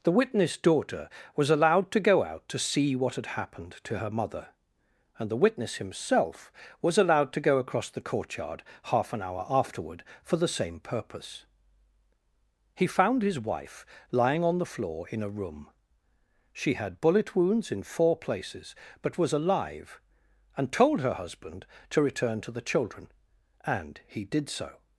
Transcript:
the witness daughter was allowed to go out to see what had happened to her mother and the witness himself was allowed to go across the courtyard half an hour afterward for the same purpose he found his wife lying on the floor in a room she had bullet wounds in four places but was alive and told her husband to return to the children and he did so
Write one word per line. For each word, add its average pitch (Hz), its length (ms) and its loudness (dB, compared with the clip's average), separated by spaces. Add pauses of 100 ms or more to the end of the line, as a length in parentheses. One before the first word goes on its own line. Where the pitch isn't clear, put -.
the 175 80 4
witness 208 460 2
daughter 135 520 2 (260)
was 147 160 2
allowed 160 400 6
to 226 80 2
go 180 240 6
out 80 260 -8
to - 80 -8
see 143 380 0
what 127 200 0
had - 220 -6
happened 90 360 -8 (100)
to 107 160 -6
her 107 100 -4
mother 104 400 -4 (720)
and 107 100 -4
the 110 80 -2
witness 151 380 2
himself 98 760 -2 (300)
was 165 160 2
allowed 160 360 6
to 156 80 -2
go 143 180 4
across 127 300 -4
the - 120 -10
courtyard - 640 -6 (220)
half - 280 0
an 110 80 -6
hour 92 260 -6
afterward 87 560 -2 (200)
for - 140 0
the 165 100 0
same 85 320 -6
purpose - 680 -10 (1300)
he 185 120 2
found 220 340 4
his 196 180 -2
wife 85 460 -8 (240)
lying 127 340 4
on 170 140 2
the 175 80 0
floor 85 460 -6
in 113 120 -4
a 101 80 -6
room 85 400 -8 (840)
she - 220 -2
had 95 260 -8
bullet 185 340 2
wounds 190 340 2
in 98 140 -4
four 165 320 2
places - 600 -8 (260)
but - 160 -4
was 160 160 2
alive 147 680 -2 (560)
and 135 160 -4
told 277 300 4
her 120 140 0
husband 87 500 -12 (240)
to 156 120 2
return 117 400 0
to 120 100 -10
the 117 100 -8
children - 500 -4 (540)
and 85 420 -4
he 107 160 -8
did 147 260 -2
so - 300 -10 (180)